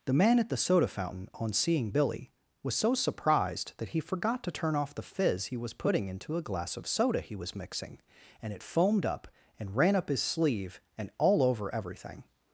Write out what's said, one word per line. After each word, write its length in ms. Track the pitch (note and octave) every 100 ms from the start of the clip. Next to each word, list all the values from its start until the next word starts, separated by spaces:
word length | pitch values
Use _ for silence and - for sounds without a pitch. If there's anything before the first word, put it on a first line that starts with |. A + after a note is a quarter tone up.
The 80 | -
man 260 | C3+ G#3 A#3+
at 100 | -
the 80 | D#3
soda 300 | - F#3 A#2+
fountain 420 | - F#2 F#2 F#2+
on 180 | - A2+
seeing 380 | G#2 - E3 A2
Billy 420 | A2+ C3 F#2+ C3 _ _ _
was 100 | C3
so 200 | - A3+
surprised 800 | C4 - - D#3 D3+ F#2 F2+ - -
that 120 | G#2+
he 100 | E3
forgot 440 | - F3+ G#3+ B3+
to 80 | -
turn 220 | - D#3+
off 220 | D3+ C#3
the 60 | -
fizz 460 | - - F#3 F#2+ -
he 100 | B2
was 160 | A#2
putting 340 | - - F3 F#2+
into 300 | G2 - E3
a 40 |
glass 360 | D#3 F#2 F2 -
of 100 | -
soda 320 | - B3+ D#3+
he 160 | -
was 200 | G2+ F2+
mixing, 440 | G2+ E2 - E2+ D2 _ - - -
and 120 | A2
it 100 | G2+
foamed 420 | - - F#3+ G#3+
up 220 | A#2+ D2+ - _ _ _
and 160 | G2
ran 220 | G#2 F3 G3+
up 100 | -
his 160 | C#3
sleeve 560 | - - D#3+ G#2+ F#2 - _ -
and 140 | - -
all 260 | D#3 G3
over 300 | B2+ A2+ G2+
everything. 480 | A2+ F#2+ - - - - _ _